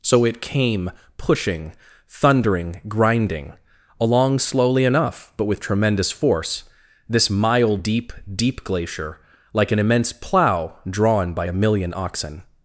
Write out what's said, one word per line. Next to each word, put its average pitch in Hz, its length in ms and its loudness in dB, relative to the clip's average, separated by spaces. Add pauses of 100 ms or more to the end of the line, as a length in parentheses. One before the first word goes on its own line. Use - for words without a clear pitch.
So 120 240 4
it 117 160 -2
came 110 500 -2 (260)
pushing, 82 560 -2 (340)
thundering, 101 800 0
grinding 107 640 0 (460)
along 127 400 2
slowly 131 440 2
enough, 131 540 0
but 107 80 0
with 104 140 -2
tremendous 104 520 0
force, - 520 -2 (440)
this 113 220 0
mile 110 480 2
deep 110 380 -4 (200)
deep 120 300 -2
glacier, 85 560 -6 (340)
like 107 180 2
an 107 80 2
immense 117 320 2
plow 101 640 0 (120)
drawn 98 460 2
by 85 120 -4
a 87 100 -4
million 98 420 0
oxen. 90 500 -8 (200)